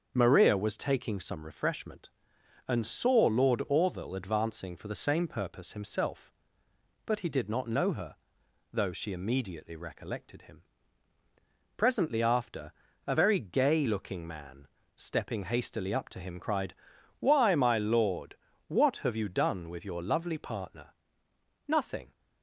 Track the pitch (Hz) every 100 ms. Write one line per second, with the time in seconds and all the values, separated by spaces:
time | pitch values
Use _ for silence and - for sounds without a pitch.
0 | _ 127 120 156 185 101 104 - - 135
1 | - 101 - 82 78 - 160 156 - 67
2 | - _ _ _ _ - - 120 110 -
3 | 254 254 139 113 135 117 - 143 180 104
4 | 76 92 92 107 113 - 92 87 101 104
5 | - 156 170 120 92 - 90 104 107 -
6 | 147 - - _ _ _ _ _ _ _
7 | - 107 170 127 104 113 117 117 185 120
8 | 78 - _ _ _ _ _ 117 98 85
9 | - 90 98 131 107 82 - 82 82 -
10 | 82 127 - - - 80 _ _ _ _
11 | _ _ _ _ _ _ _ - 226 247
12 | 190 113 117 123 - 80 76 _ _ _
13 | - 135 196 196 98 131 135 160 135 101
14 | - 92 82 80 71 67 71 _ _ -
15 | - 123 - 110 90 120 - 110 95 120
16 | - - 90 87 - 101 95 - - -
17 | _ _ 233 294 226 160 123 113 107 117
18 | 107 87 71 - _ _ _ 165 285 -
19 | 139 110 104 92 156 98 85 85 98 87
20 | 90 151 170 160 - 107 92 78 78 _
21 | _ _ _ _ _ _ - 302 - 92
22 | 69 _ _ _